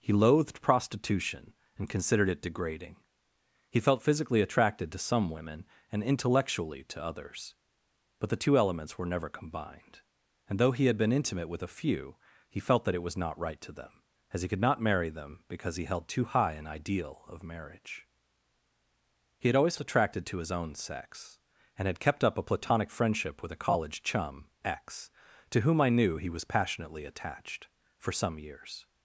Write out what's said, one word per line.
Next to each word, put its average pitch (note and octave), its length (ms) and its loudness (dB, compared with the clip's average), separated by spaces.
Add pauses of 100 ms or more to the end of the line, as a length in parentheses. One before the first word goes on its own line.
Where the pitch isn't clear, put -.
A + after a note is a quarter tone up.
He G#2+ 100 2
loathed A#2+ 480 6
prostitution - 920 0 (240)
and - 100 -4
considered G#2 400 4
it F2+ 140 0
degrading; D#2+ 600 -8 (680)
he A#2+ 100 2
felt C3 220 4
physically D3 400 4
attracted G2+ 500 2
to - 160 -8
some A2 220 2
women D#2+ 340 -10 (280)
and G#2 100 -2
intellectually A#2+ 840 0
to - 180 -10
others, D2 500 -10 (640)
but G2+ 140 -4
the G#2+ 100 -2
two C#3+ 160 6
elements F2 400 0
were F#2 80 -4
never F2 240 -2
combined, D#2 720 -12 (480)
and G2 80 -2
though B2 140 6
he C3 160 2
had A#2 100 4
been A2 140 4
intimate G#2 360 0
with E2+ 140 -6
a F2 60 -6
few C#2 480 -4 (340)
he - 100 -6
felt A#2+ 260 4
that F#2 100 2
it F2 80 -2
was E2+ 120 -6
not E2 220 -4
right D#2+ 240 -6
to - 100 -14
them, - 300 -18 (320)
as F2+ 80 -2
he F2+ 60 -2
could F#2+ 120 -2
not B2 220 2
marry F#2+ 300 2
them D2 360 -14
because F2 280 -6
he E2 100 -4
held D#2+ 220 -4
too B2 180 0
high G2+ 280 2
an D2+ 120 -12
ideal D#2 640 -6
of F2 160 -14
marriage. E2 640 -14 (1300)
He - 120 0
had A#2+ 60 2
always D#3 240 4
attracted G#2 460 0
to F#2+ 120 -6
his E2 140 -4
own E2+ 220 -4
sex, - 640 -14 (400)
and G2 80 -2
had F#2 140 -2
kept - 240 2
up - 160 4
a - 40 -6
Platonic G#2+ 460 0
friendship A2 540 -2
with - 80 -10
a - 120 -12
college E2 380 -2
chum, D2+ 480 -4 (140)
X - 480 -8 (400)
(to A#2 100 4
whom D#3 180 4
I C3+ 100 6
knew A2 280 4
he E2 180 -6
was E2 80 -8
passionately F2 600 -4
attached), - 640 -12 (320)
for F#2+ 120 -4
some E2 280 -4
years. - 480 -16 (160)